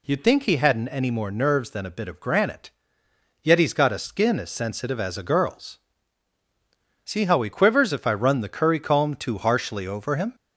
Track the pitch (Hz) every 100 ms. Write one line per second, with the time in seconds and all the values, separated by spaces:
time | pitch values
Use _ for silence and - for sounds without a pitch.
0 | - 139 226 277 - 147 143 113 110 139
1 | 127 117 101 104 139 143 120 104 95 87
2 | 95 87 - 170 175 80 - _ _ _
3 | _ _ _ _ 151 170 165 - 135 101
4 | - - 220 170 87 - 113 110 120 123
5 | 95 92 92 165 139 - - - _ _
6 | _ _ _ _ _ _ _ _ _ _
7 | - 214 190 156 107 - 202 247 233 139
8 | 120 104 127 139 104 - 160 160 - 147
9 | 151 143 - 101 113 120 - 104 95 104
10 | 104 143 220 - _